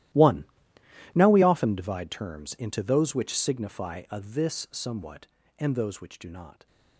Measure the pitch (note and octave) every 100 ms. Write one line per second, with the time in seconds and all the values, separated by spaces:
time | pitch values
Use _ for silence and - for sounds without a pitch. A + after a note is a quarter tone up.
0 | _ C#3+ D3+ D#2 - _ _ _ _ -
1 | - E3 G3+ G#3 F3+ F3 A#2+ F#2+ F#2 F#2
2 | E2+ - G2 D2+ D2+ - A2 A2+ G2 C#3
3 | D#3+ C3 A2 - - B2+ G2+ - F#2 D#2
4 | - G#2 G2 B2 D#3+ - - - B2 A2+
5 | D#2+ D2 - _ _ _ D3 B2 G#2+ F#2
6 | E2+ - F2+ F2 D#2+ - _ _ _